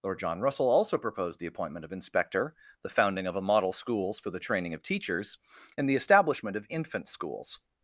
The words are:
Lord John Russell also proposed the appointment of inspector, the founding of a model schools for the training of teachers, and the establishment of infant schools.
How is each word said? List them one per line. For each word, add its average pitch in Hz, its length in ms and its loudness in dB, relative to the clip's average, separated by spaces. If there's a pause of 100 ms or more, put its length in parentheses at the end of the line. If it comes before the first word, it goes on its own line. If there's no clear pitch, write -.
Lord 95 160 -4
John 87 220 -2
Russell 135 280 2
also 165 280 4
proposed 92 420 -4
the 85 60 -6
appointment 82 400 -6
of 78 60 -12
inspector, 95 640 0 (260)
the - 80 -8
founding 95 380 2
of 90 80 -4
a 95 60 0
model 95 300 4
schools 107 480 -2
for 104 100 -8
the 90 100 -8
training 90 340 -2
of 80 80 -8
teachers, 104 560 -2 (400)
and 139 120 0
the 135 60 4
establishment 139 600 4
of 107 140 -4
infant 160 380 -6
schools. - 520 -6 (240)